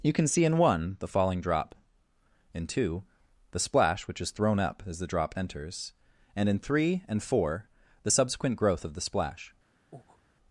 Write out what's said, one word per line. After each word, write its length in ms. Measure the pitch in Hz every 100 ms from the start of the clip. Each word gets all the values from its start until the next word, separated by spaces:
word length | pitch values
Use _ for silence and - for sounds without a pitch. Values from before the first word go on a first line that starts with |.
You 100 | 151
can 140 | 156 156
see 180 | -
in 120 | 165 165
one, 400 | 170 85 85 95
the 80 | 87
falling 340 | 98 95 90
drop, 340 | 87 80 - - _ _ _ _ _ _ _
in 140 | 87 85
two, 360 | - 101 85 - _ _ _ _
the 80 | -
splash 480 | - 135 87 85 -
which 140 | 87
is 100 | 85
thrown 280 | - 107 101
up 240 | 92 -
as 140 | - 85
the 80 | 87
drop 300 | 87 78 -
enters, 560 | 90 73 78 - - _ _ _ _
and 140 | 101 104
in 100 | 101
three, 440 | - 151 160 185 -
and 140 | 107
four, 480 | - 123 78 87 - _ _ _
the 80 | 104
subsequent 460 | - 127 - 139 107
growth 280 | 104 85
of 100 | 80
the 80 | 78
splash. 520 | - 101 76 - - _ _ _ _ 123 _ _ _ _ _